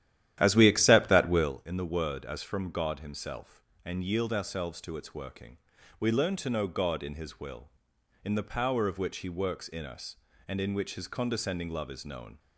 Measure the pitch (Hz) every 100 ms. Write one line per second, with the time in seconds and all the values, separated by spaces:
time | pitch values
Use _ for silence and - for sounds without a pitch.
0 | _ _ _ - 101 104 110 101 - 113
1 | - 92 71 85 76 67 - 90 87 85
2 | 78 69 60 76 - 98 92 85 80 73
3 | 73 73 78 64 - - _ _ 90 90
4 | 90 110 113 110 95 95 87 80 - 78
5 | - - 67 - 58 62 _ _ - -
6 | 110 113 170 190 135 113 101 82 90 78
7 | 71 73 78 - 71 60 65 _ _ _
8 | _ _ 101 107 101 120 127 127 101 90
9 | 90 - 92 87 95 - - 82 71 58
10 | - - _ _ - 98 98 101 - -
11 | 90 - 123 113 - 90 85 80 69 65
12 | 73 65 55 - _